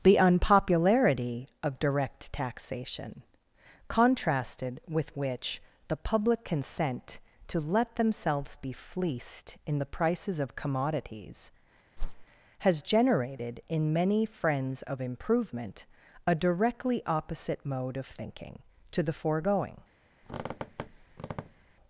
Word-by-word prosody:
The 190 +1 +11
unpopularity 180 - +5
of 145 -4 -2
direct 140 -2 -1
taxation, 125 0 -6 0.7
contrasted 140 - +2
with 155 -2 -2
which 135 -3 -3 0.3
the - - +1
public 225 +1 +1
consent 150 - -1 0.3
to 170 - -1
let 220 +9 +1
themselves 170 - +1
be 135 -1 -8
fleeced 155 -1 -5
in 150 -2 -1
the 140 -1 -4
prices 170 +1 0
of 135 -3 -4
commodities, 135 -7 -3 1.1
has 175 -7 +3
generated 135 - +2
in 155 -1 +1
many 200 +6 +3
friends 140 -11 -1
of 135 -1 -6
improvement 125 - -2 0.4
a 175 - +5
directly 230 +8 +1
opposite 155 0 -1
mode 130 -1 -4
of 135 - -6
thinking - - -13 0.3
to - - +1
the 165 -1 -1
foregoing. 160 +5 0
155 Hz, 100 wpm, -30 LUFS, 130-195 Hz, 1.1 s, The